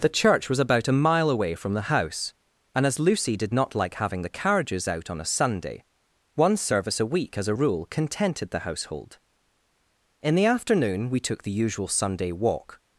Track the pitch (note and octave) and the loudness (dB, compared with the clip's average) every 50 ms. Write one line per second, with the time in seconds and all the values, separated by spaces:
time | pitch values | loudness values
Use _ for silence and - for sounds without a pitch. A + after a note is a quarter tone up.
0 | - C3 - - - A3 F#3 - - - C3 B2+ C3+ A#2+ B2+ A#2 A2+ C3+ C3 C3+ | 2 2 2 4 4 6 4 4 2 0 0 0 4 4 2 2 4 2 2 4
1 | D3 D#3+ E3 E3 D#3+ D3+ C3 A2 G2+ E2 E2 - - G2+ G2+ G#2+ G#2 - D#3 B2+ | 4 4 4 4 4 2 2 2 0 -2 -2 -4 -4 -2 -2 -2 -2 0 0 0
2 | F2 D2+ - - - - _ _ _ _ _ _ _ _ _ C3 C3+ C#3 - - | 0 -2 -4 -8 -8 -8 _ _ _ _ _ _ _ _ _ 0 0 2 0 2
3 | D#3 F3+ A3 G3+ - - A2 F#2 A2 G2+ A#2 B2+ C3+ - - A2 F#2 F2+ - - | 2 2 2 2 0 -2 -2 -2 -2 -2 0 0 -2 0 0 -2 -2 -2 -2 -4
4 | A2 G2 G2 F#2 E2+ F2 - - - F#3+ G#3 G3 D3 - F#2+ F#2 - F#2+ F2 E2 | -4 -4 -2 -4 -6 -6 -8 -4 -2 0 0 0 0 -2 -4 -2 -2 -2 -4 -4
5 | - - F2 D#2 D#2 - - - D3 B2+ A2 F2+ D2+ C#2 A1 G1+ _ _ _ _ | -6 -8 -8 -6 -4 -4 0 0 0 0 0 -2 -6 -8 -10 -12 _ _ _ _
6 | _ _ _ _ _ _ _ D3 D#3 F#3+ G#3+ G3 - - A2 G2+ F2+ A2 - - | _ _ _ _ _ _ _ 2 2 4 2 0 0 0 0 0 0 0 -2 -2
7 | A2 A2 D3+ F#3 C#3+ - - G#2 F#2+ G#2+ G#2 A#2 D3 C#3 F#2+ D#2+ D#2+ _ - D#3 | -2 0 0 -2 -2 -4 -6 -4 -2 -2 0 2 2 2 2 0 -4 _ -4 -4
8 | D#3 D3 - - G#3 F#3+ D3+ - - - - - - F2+ D#2 - - - D#2+ C#2+ | -2 -2 -2 -2 -2 -2 0 -4 -8 -6 -6 -6 -4 -6 -6 -6 -8 -8 -8 -10
9 | G1+ - - _ _ _ _ _ _ _ _ _ _ _ _ _ _ _ _ _ | -10 -14 -20 _ _ _ _ _ _ _ _ _ _ _ _ _ _ _ _ _
10 | _ _ _ _ - D3+ D#3+ F3+ G3+ A3 B3 A#3+ - - A3+ F3+ C3 G#2 F#2 F#2+ | _ _ _ _ 0 2 4 4 4 4 2 2 2 2 2 4 4 2 0 0
11 | A#2 B2 C3 B2+ - - A#2 - - G#2 G2 G#2+ A2+ A2 - - G2 F#2 - - | -2 0 -2 -2 0 -2 -6 -4 -4 -4 0 0 0 0 0 -2 -4 -2 -2 0
12 | G#2 G2 F#2+ F2 F#2 F2+ E2+ F2+ A2 A2+ F2 - - - - - _ _ _ | 0 0 0 -2 -2 -4 -2 0 0 0 0 0 -6 -16 -20 -20 _ _ _